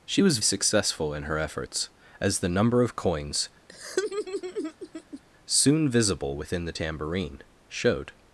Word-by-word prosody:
She - - +2
was 175 - +5
successful 95 -6 +3
in 75 -1 -7
her 75 +1 -3
efforts, 75 -5 -4 0.3
as 100 -1 +1
the 95 - -1
number 115 +7 +3
of 120 - -1
coins, 75 -1 -1 2.0
soon 150 +2 +5
visible 100 - +1
within 85 +3 -5
the 80 - -7
tambourine, 80 -1 -5 0.3
showed. - - -1
90 Hz, 120 wpm, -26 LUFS, 75-115 Hz, 2.0 s, was